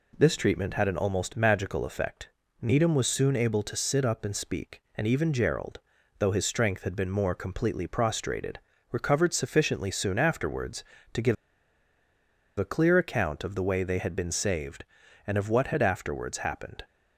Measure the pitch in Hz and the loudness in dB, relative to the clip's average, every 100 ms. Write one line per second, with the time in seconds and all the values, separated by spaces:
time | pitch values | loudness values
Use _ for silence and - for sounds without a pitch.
0 | _ - 98 - 101 87 95 95 101 87 | _ 4 4 6 2 2 0 0 0 2
1 | 101 95 92 - 110 98 101 71 64 - | 0 0 -2 2 4 4 0 -2 -4 -4
2 | - _ - _ _ _ 117 139 170 147 | -6 _ -20 _ _ _ 2 4 4 4
3 | 120 - 135 131 117 107 - - - 135 | 2 2 2 4 2 0 -2 -4 0 0
4 | 120 110 104 101 - 85 - - _ - | 0 -2 -4 -6 -4 -6 -6 -16 _ -4
5 | 107 131 165 131 92 62 - - _ _ | 0 2 2 2 2 0 -6 -12 _ _
6 | _ _ 101 101 - - 110 92 101 92 | _ _ 2 2 0 0 0 0 -6 -4
7 | 92 98 95 87 95 - 117 - 85 - | -2 0 0 -2 -6 -2 -2 -2 -4 0
8 | 113 - - 55 50 - _ _ _ 120 | 0 0 -4 -4 -6 -10 _ _ _ -4
9 | - 147 175 - - 156 151 90 98 - | 0 2 2 0 2 2 2 -2 -4 -2
10 | 104 98 160 - 78 64 64 - - - | -2 2 0 0 -4 -4 -8 -10 -14 -20
11 | - - 117 107 _ _ _ _ _ _ | -8 0 2 0 _ _ _ _ _ _
12 | _ _ _ _ _ - 95 - 165 180 | _ _ _ _ _ -6 -4 2 4 4
13 | - 120 85 76 92 98 95 95 92 92 | 2 -2 -2 -2 -6 -2 0 0 0 -2
14 | 90 85 85 - 104 85 69 - - _ | -2 -4 -4 -2 -2 -2 -4 -12 -20 _
15 | - - - 101 101 117 135 160 117 110 | -20 -14 -2 -2 2 0 2 0 0 0
16 | - 69 62 - 82 - - - - _ | -6 -6 -6 -6 -6 -6 -12 -16 -20 _
17 | _ | _